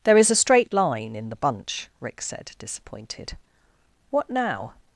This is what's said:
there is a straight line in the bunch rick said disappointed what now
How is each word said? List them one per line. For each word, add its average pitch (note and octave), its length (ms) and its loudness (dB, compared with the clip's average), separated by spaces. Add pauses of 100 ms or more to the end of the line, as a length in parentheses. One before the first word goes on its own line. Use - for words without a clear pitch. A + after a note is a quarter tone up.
there G#3+ 140 6
is A3 140 8
a A3+ 40 2
straight B3 420 4
line A#2 420 0
in A2 140 -8
the A2 80 -10
bunch - 520 -4 (120)
rick - 200 -10
said - 380 -12
disappointed - 760 -14 (760)
what C#4+ 180 -2
now F3+ 440 -4 (220)